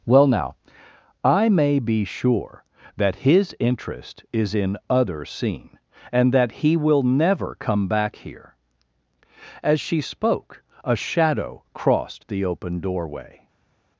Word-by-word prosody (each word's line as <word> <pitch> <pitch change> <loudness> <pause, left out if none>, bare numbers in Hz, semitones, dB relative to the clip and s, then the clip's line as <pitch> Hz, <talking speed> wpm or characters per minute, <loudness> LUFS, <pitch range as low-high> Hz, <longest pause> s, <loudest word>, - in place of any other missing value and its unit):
Well 135 +4 +7
now, 125 -5 0 0.7
I 215 +4 +4
may 145 -7 +4
be 110 -3 0
sure 120 +4 -2 0.3
that 100 -2 +1
his 175 +8 +3
interest 120 0 -4
is 110 -2 -1
in 100 -1 -1
other 95 - +1
scene - - -6 0.3
and 125 +1 +3
that 125 -3 +4
he 155 +2 +2
will 150 -3 +3
never 155 +10 +1
come 105 -5 -1
back 105 +1 -1
here." - - -16 1.1
As 150 0 +3
she 160 +1 -1
spoke 220 +10 -3 0.2
a - - +1
shadow 160 -3 -1
crossed - - -1
the 100 -1 -3
open 90 -1 -4
doorway. 85 -5 -7
125 Hz, 130 wpm, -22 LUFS, 100-150 Hz, 1.1 s, Well